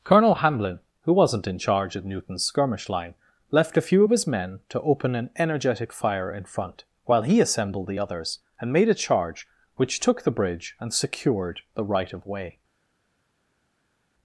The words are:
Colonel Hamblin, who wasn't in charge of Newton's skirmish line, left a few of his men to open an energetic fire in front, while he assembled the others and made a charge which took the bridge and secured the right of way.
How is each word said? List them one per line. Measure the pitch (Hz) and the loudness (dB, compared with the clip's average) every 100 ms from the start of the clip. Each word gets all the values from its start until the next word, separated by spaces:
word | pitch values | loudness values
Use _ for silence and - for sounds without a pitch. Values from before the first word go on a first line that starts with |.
Colonel | - 202 226 | 6 6 6
Hamblin, | 185 156 135 98 87 _ _ | 4 2 0 -2 -4 _ _
who | - | 2
wasn't | 185 170 107 98 | 4 4 2 -4
in | 92 | -4
charge | - 98 98 | 0 0 0
of | 101 | -6
Newton's | 95 95 - 90 | -8 -10 -8 -6
skirmish | - - 139 107 - | -4 0 0 -2 -6
line, | 90 85 - _ _ _ | -8 -8 -16 _ _ _
left | 143 160 165 | 2 4 0
a | |
few | - 185 | 4 4
of | 208 | 6
his | 233 - | 4 0
men | 110 90 95 _ | -2 -4 -10 _
to | 123 | -4
open | 151 143 131 | 0 0 0
an | 120 123 - | -2 -6 -2
energetic | 165 151 131 110 117 | -2 0 -2 -2 -6
fire | - 110 98 92 | -4 -2 -2 -4
in | 98 | -8
front, | 90 - 90 - _ _ | -8 -8 -8 -12 _ _
while | - 117 | 0 2
he | 117 226 | 4 2
assembled | 190 - 101 98 92 | 4 0 -4 -4 -6
the | 98 | -6
others | 101 85 80 - _ _ | -6 -6 -8 -12 _ _
and | 120 | 0
made | 151 226 | 2 2
a | |
charge | 196 - 107 85 - - _ _ - | 2 2 0 0 -10 -20 _ _ -2
which | - - | -2 2
took | - 240 | 0 2
the | - | -2
bridge | 117 98 82 - - | 0 -2 -4 -12 -12
and | 120 | -6
secured | - - - 151 101 90 - _ | -4 -4 -2 0 0 -4 -8 _
the | - | -8
right | 104 98 92 | -2 -2 -2
of | 95 98 | -10 -10
way. | 98 90 _ _ _ _ _ _ _ _ _ _ _ _ _ _ _ _ _ | -10 -10 _ _ _ _ _ _ _ _ _ _ _ _ _ _ _ _ _